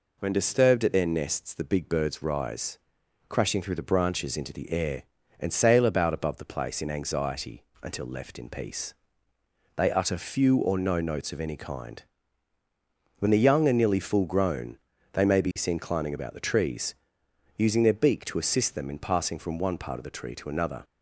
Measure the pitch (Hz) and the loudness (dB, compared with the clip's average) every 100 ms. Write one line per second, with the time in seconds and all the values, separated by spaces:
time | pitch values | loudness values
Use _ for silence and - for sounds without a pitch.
0 | _ _ 98 95 - - 127 123 110 95 | _ _ 0 0 0 4 4 6 4 2
1 | 85 82 71 - - - 76 98 78 82 | 2 0 -2 -6 -8 -10 0 0 2 0
2 | 78 - 78 73 60 58 - - _ _ | 0 -2 -4 -2 -4 -6 -8 -10 _ _
3 | _ _ _ - 104 101 92 82 69 92 | _ _ _ 0 2 0 -2 -4 2 2
4 | 90 90 71 76 67 71 - 85 78 65 | 2 0 -4 -6 -6 -10 -4 -2 -2 -4
5 | - _ _ - 85 - 117 120 120 90 | -10 _ _ -8 -4 2 6 6 4 2
6 | 85 80 76 69 - - 65 - 76 76 | 0 0 -4 -4 -8 -6 -6 -4 -4 -4
7 | 71 76 71 67 - 58 _ _ - - | -4 -2 -2 -4 -10 -14 _ _ -10 -8
8 | 62 64 64 - 62 - 55 - - - | -8 -8 -10 -14 -12 -8 -8 -8 -12 -14
9 | _ _ _ _ _ _ _ - 90 92 | _ _ _ _ _ _ _ 0 2 2
10 | 92 87 - - 135 131 - 95 95 87 | 0 -4 -4 2 4 4 2 2 2 0
11 | 82 76 - 71 80 73 - 67 58 53 | 0 -2 -6 -6 -6 -6 -8 -8 -8 -14
12 | _ _ _ _ _ _ _ _ _ _ | _ _ _ _ _ _ _ _ _ _
13 | _ _ 101 107 127 147 151 120 113 98 | _ _ 4 6 6 6 4 4 4 2
14 | - 104 87 95 95 69 60 58 _ _ | 2 0 2 2 0 -2 -6 -12 _ _
15 | _ - 98 98 90 - - 85 - 85 | _ 0 4 4 2 -2 -2 -2 -2 -4
16 | 76 71 62 - - 113 80 60 - - | -2 -6 -8 -6 0 0 0 -4 -8 -10
17 | _ _ _ _ _ - 110 110 113 104 | _ _ _ _ _ 0 2 4 4 4
18 | 147 107 - 85 - 127 - - 69 73 | 2 2 -4 -4 0 -2 -2 -4 -6 -8
19 | - 90 - 80 82 82 95 85 - 62 | -2 -2 0 -6 -6 -2 -2 -4 -6 -8
20 | 67 - 60 60 73 73 82 64 - _ | -10 -10 -10 -10 -6 -2 -2 -4 -14 _